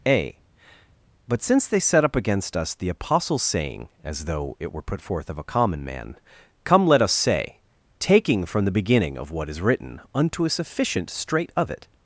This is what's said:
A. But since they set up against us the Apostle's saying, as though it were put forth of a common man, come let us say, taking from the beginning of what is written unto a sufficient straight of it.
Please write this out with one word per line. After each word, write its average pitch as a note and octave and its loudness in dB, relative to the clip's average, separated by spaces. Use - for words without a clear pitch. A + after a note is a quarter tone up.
A. G2+ 0
But A#2+ 0
since C4 2
they G#3 2
set D#3+ 4
up D3 0
against G2+ 0
us D#2+ -2
the F2+ -4
Apostle's D3+ -2
saying, B1 -4
as D2+ -8
though D2 -4
it E2 -8
were D#2 -8
put - -8
forth E2 -6
of D2+ -8
a D2+ -10
common F2+ -2
man, B1+ -10
come F#3+ 4
let C#3+ 6
us G#2 2
say, - -2
taking D#3 4
from G2+ 0
the G2 2
beginning F#2+ 2
of C#2+ -10
what D#2 -4
is D2+ -8
written F2+ -2
unto D#3+ 0
a E3 0
sufficient - -2
straight - -4
of D#3+ 0
it. - -12